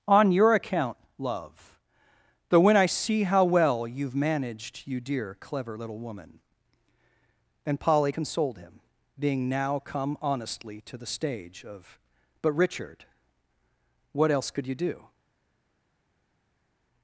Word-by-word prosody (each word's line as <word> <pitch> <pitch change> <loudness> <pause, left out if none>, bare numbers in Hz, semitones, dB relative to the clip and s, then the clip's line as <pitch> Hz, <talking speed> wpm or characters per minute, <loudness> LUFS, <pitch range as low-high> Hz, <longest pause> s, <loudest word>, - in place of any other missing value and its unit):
"On 200 0 +8
your 220 +5 +7
account, 210 - -2 0.2
love. - - -8 0.7
Though 170 - +8
when 205 +4 +8
I 190 - +7
see 215 +4 0
how 190 0 +5
well 160 -10 +3
you've 130 +2 -6
managed 130 -6 -3
you 130 -2 -5
dear, 120 -6 -5
clever 125 -6 -8
little 110 -1 -10
woman!" 110 -7 -13 1.3
And 145 -1 -2
Polly 150 -3 +3
consoled 150 - -3
him, 85 -1 -21 0.4
being 135 -3 -1
now 135 +2 -1
come 140 +1 -5
honestly 115 -6 -5
to 125 - -14
the 120 - -15
stage 105 - -6
of: 100 -4 -17 0.4
"But, 155 -1 +1
Richard, 180 +3 -2 1.1
what 155 +1 +3
else 140 -3 0
could 140 -2 -6
you 130 - -4
do?" 175 +5 -5
140 Hz, 125 wpm, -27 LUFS, 120-160 Hz, 1.3 s, On